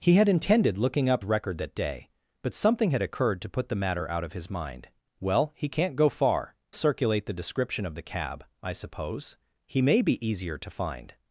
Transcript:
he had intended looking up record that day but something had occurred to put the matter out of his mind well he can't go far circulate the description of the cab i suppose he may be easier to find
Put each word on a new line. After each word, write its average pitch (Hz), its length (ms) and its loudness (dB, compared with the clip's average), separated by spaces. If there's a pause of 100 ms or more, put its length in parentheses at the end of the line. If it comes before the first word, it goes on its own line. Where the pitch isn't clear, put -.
he 175 140 6
had 202 120 6
intended 175 520 4
looking 131 300 2
up 127 140 2
record 104 320 0
that 78 180 -6
day 71 360 -4 (320)
but 123 120 -4
something 220 360 2
had 123 120 2
occurred 98 380 0
to - 80 -8
put - 220 -4
the 113 60 0
matter 90 340 -2
out 85 120 -2
of 82 120 -8
his 85 160 -8
mind 71 400 -8 (320)
well 101 340 0
he 143 140 -4
can't 156 260 -2
go 151 140 4
far 101 440 0 (160)
circulate 113 560 0
the 104 80 -6
description 107 500 -4
of 82 120 -6
the 80 80 -10
cab 69 400 -6 (180)
i 95 100 -6
suppose - 680 -6 (280)
he 131 160 0
may 165 200 4
be 160 220 0
easier 90 320 -2
to - 140 -10
find 69 460 -6 (160)